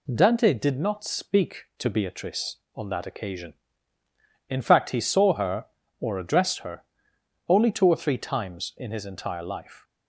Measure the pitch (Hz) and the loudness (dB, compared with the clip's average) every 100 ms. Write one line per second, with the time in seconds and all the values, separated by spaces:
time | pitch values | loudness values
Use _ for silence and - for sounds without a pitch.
0 | - 117 196 233 214 117 143 131 190 208 | -4 4 4 6 4 4 0 0 -2 -4
1 | - - - 202 180 - - _ - 104 | -8 -10 2 2 2 -4 -20 _ -2 0
2 | 95 - 92 - - - _ - 104 90 | -2 -6 -10 -8 -10 -12 _ -10 -6 -6
3 | 92 - 104 92 85 _ _ _ _ _ | -6 -8 -8 -8 -10 _ _ _ _ _
4 | _ _ _ _ _ 135 - 165 - 123 | _ _ _ _ _ -6 6 4 6 -4
5 | - 190 202 156 95 101 - _ _ _ | 0 4 4 2 0 -2 -6 _ _ _
6 | 123 95 87 165 180 - 90 85 _ _ | -4 -4 0 0 0 -6 -10 -14 _ _
7 | _ _ _ _ - 190 233 - 185 165 | _ _ _ _ 2 2 2 4 4 4
8 | - 127 - 131 95 87 - - 117 107 | 0 -4 -4 -4 -4 -8 -12 -10 -8 -6
9 | 98 98 98 87 87 95 - - _ _ | -8 -8 -6 -6 -6 -8 -10 -20 _ _